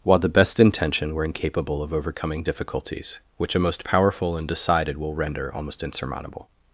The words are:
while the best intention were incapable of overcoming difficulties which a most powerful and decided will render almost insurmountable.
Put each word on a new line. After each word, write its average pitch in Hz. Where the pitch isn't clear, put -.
while 92
the 87
best 95
intention 80
were 78
incapable 78
of 76
overcoming 78
difficulties -
which 87
a 90
most 87
powerful 92
and 80
decided 80
will 76
render 76
almost -
insurmountable. -